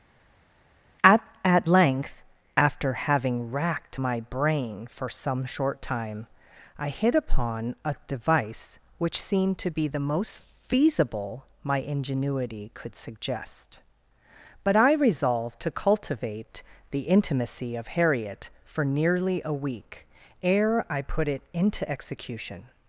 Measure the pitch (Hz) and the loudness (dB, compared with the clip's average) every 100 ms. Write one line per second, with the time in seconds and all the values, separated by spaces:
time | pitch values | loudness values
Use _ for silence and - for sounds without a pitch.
0 | _ _ _ _ _ _ _ _ _ _ | _ _ _ _ _ _ _ _ _ _
1 | 190 220 - - 185 180 165 185 170 190 | 6 8 2 -2 2 4 6 4 4 2
2 | 139 - - _ _ - 147 - 139 123 | -6 -12 -20 _ _ 2 2 2 -4 -2
3 | - 143 127 120 117 135 170 156 _ - | 0 2 2 -2 -4 -2 -2 -4 _ -4
4 | 131 120 113 131 151 156 120 101 117 - | -2 -4 -6 -2 0 0 -4 -8 -12 -8
5 | 127 - 143 127 131 - 139 - - 123 | -8 -6 -4 -4 -4 -4 -4 -4 -6 -4
6 | 110 107 110 - _ - - - 143 - | -4 -8 -12 -20 _ -20 -20 -8 -8 0
7 | 220 302 - - 120 113 117 - 151 143 | 2 2 6 6 6 -2 -6 -6 -6 -6
8 | - 131 - 160 110 110 - - _ _ | -6 -4 2 2 0 -8 -10 -14 _ _
9 | 170 - - 190 190 185 180 160 151 143 | -4 -2 0 0 2 0 -4 -2 -2 -2
10 | 143 156 220 - - _ - 254 311 - | -2 -2 -4 -10 -20 _ -2 2 4 4
11 | 131 104 101 120 - _ 143 139 135 143 | 0 -2 -6 -10 -16 _ -2 -2 -2 -4
12 | 139 135 139 139 123 110 104 - 120 - | -2 -2 -2 -2 -4 -8 -12 -12 -14 -12
13 | - 110 - 117 - - - - _ _ | -14 -10 -6 -6 -8 -18 -12 -14 _ _
14 | _ _ _ - - - 196 202 254 302 | _ _ _ -20 -20 -4 0 4 4 6
15 | 277 156 135 120 117 - 165 - 196 214 | 4 2 0 0 -4 -6 -6 -2 2 2
16 | - 127 117 107 226 - - - - 139 | 0 -4 -4 -8 -12 -16 -16 -20 -6 -6
17 | 139 196 - 135 120 - 123 117 113 170 | 4 4 4 0 -2 -6 -8 -8 -6 0
18 | 170 131 104 98 - - _ - 139 139 | 2 2 -4 -10 -14 -18 _ -2 0 2
19 | 165 180 185 185 151 147 139 117 - - | 2 2 0 -2 -2 -4 -4 -6 -10 -20
20 | _ - - _ 180 196 214 226 - 143 | _ -20 -20 _ 0 2 2 0 -2 -6
21 | 143 - 147 139 _ 170 202 - - 139 | -2 0 0 -2 _ 0 0 0 -6 -6
22 | - - - 113 - 92 123 _ | -6 -10 -10 -10 -10 -12 -16 _